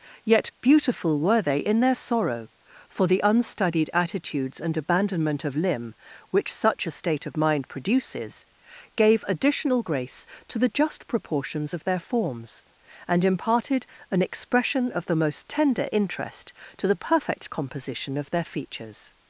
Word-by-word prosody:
Yet 225 -1 +4
beautiful 250 - +4
were 215 +9 +4
they 145 -6 +1
in 210 +7 +2
their 255 +1 +4
sorrow; 165 - -1 0.4
for 190 - +1
the 185 +1 +3
unstudied 205 -7 +2
attitudes 170 -6 -1
and 165 0 -2
abandonment 160 -2 0
of 145 -2 -3
limb 145 - -1 0.4
which - - +1
such - - +1
a - - -3
state 155 -4 -2
of - - -9
mind 155 -3 +1
produces, 220 - -2 0.5
gave 220 -1 +5
additional 275 -3 +2
grace 135 - -4 0.2
to 230 - -3
the 250 +1 +4
just 300 +4 0
proportions 150 - -3
of 175 -3 -5
their 185 -1 0
forms, 165 - -3 0.4
and 175 0 +3
imparted 230 +8 +1 0.3
an 185 -2 +3
expression 245 +6 +1
of 175 0 -4
the 170 - 0
most 155 -2 0
tender 290 -4 +1
interest 205 -4 -2 0.2
to 195 - -1
the 200 - +4
perfect 325 +5 0
composition 135 -2 -5
of 145 -1 -5
their 170 -1 0
features. 115 -9 -9
175 Hz, 150 wpm, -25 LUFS, 150-230 Hz, 0.5 s, gave